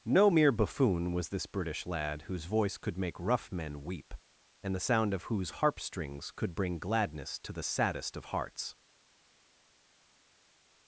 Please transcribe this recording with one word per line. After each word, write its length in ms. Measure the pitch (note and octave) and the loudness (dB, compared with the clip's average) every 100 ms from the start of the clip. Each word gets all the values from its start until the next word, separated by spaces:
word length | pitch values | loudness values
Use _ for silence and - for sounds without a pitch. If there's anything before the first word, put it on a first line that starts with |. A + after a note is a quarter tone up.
No 260 | A2 D#3 G#3 | 4 6 8
mere 220 | E3 D3+ | 8 6
buffoon 600 | A2 G#2 - B2 F2 F2 | 6 0 4 4 4 2
was 160 | F2 F2 | 0 0
this 180 | F#2+ - | -4 -4
British 400 | G2 E2 D#2 F2 | -4 -4 -4 -4
lad 360 | E2+ D2+ D2+ | -2 -2 -4
whose 240 | - F#2 E2 | -4 -6 0
voice 320 | A2 G2+ - | 2 2 0
could 180 | - F2+ | -4 -2
make 240 | F#2 - | -4 -2
rough 320 | F2+ B2 - | 0 0 0
men 320 | F2 D#2 D2 | -6 -4 -6
weep, 300 | D2 F2 - - _ _ _ _ | -6 -8 -8 -12 _ _ _ _
and 100 | G2 | -4
the 60 | F#2 | -2
sound 340 | - A2+ A2 | 2 2 2
of 100 | F#2+ | 0
whose 360 | - G#2+ F2+ - | -2 -2 -2 0
harp 180 | D3+ - | 0 0
strings 540 | - F#2 D2 C#2+ - | -10 -6 -6 -8 -10
could 240 | - G#2 E2+ | -6 -4 0
bring 240 | F#2 F2 | -2 -2
gladness 580 | F2+ A2+ F#2+ D2+ C2+ - | -2 -2 -2 -4 -10 -10
to 120 | - | -8
the 120 | D#2+ | -6
saddest 540 | - - G#2+ D2+ - - | -4 0 0 0 -6 -10
of 100 | |
hearts. 520 | - F#2 A#1+ - - - _ _ _ _ _ _ _ _ _ _ _ _ _ _ _ _ _ _ _ _ | -6 -4 -4 -8 -12 -14 _ _ _ _ _ _ _ _ _ _ _ _ _ _ _ _ _ _ _ _